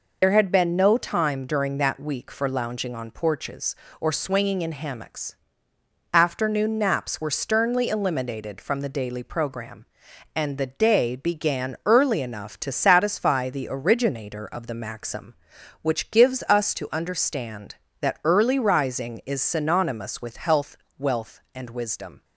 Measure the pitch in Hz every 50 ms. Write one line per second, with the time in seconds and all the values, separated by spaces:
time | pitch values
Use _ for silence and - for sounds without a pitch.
0 | _ _ _ _ 190 190 196 214 208 180 185 185 180 175 170 180 190 202 220 247
1 | - - - 185 160 147 139 135 135 135 156 143 139 139 139 139 143 135 - -
2 | 143 151 143 123 - - - - 139 131 131 131 120 117 123 120 - 127 123 117
3 | 113 113 _ - - 160 156 143 - - 80 - - - - _ - - - -
4 | - 156 151 - - - 190 196 202 196 196 185 170 165 151 131 151 147 127 113
5 | - - _ - - - - _ _ _ _ _ _ _ _ _ _ _ _ _
6 | _ _ - 170 170 170 - - 220 214 214 214 214 220 220 220 214 196 156 110
7 | - - - - 156 151 - - - - 220 220 226 240 247 247 247 - 220 214
8 | 202 185 165 139 127 123 113 110 104 107 98 - - - 143 139 143 139 135 147
9 | 131 123 123 123 120 _ - 170 156 139 131 127 117 113 104 110 113 _ _ _
10 | _ - - - - _ _ 160 151 143 139 135 139 127 _ _ 220 226 226 160
11 | 123 120 123 131 - 170 170 151 - 151 139 131 127 131 131 - _ 202 226 254
12 | 285 269 226 156 127 123 117 107 101 107 - - - 135 131 - - 202 180 180
13 | 202 208 - - - 170 139 131 127 127 131 139 127 - 127 139 131 170 240 240
14 | 247 202 123 113 107 104 104 104 107 - - 120 117 113 117 117 113 107 110 107
15 | - - - 104 - 110 - _ _ _ - - - - - _ - 233 240 -
16 | - _ - 220 240 269 262 247 - - 208 208 202 - - - 160 - - 160
17 | 170 170 180 - - - - 139 120 113 110 101 104 - - _ _ _ _ _
18 | - 139 - _ - 156 175 202 226 247 269 269 233 208 180 156 139 131 123 -
19 | 120 120 117 - _ - 139 135 - - - 160 147 151 170 190 185 156 123 110
20 | 98 - - - 120 120 - - - 175 160 147 143 - - _ _ _ _ -
21 | 139 139 127 117 110 - - - _ _ _ 131 131 117 113 123 120 110 - -
22 | 101 90 73 67 _ _ _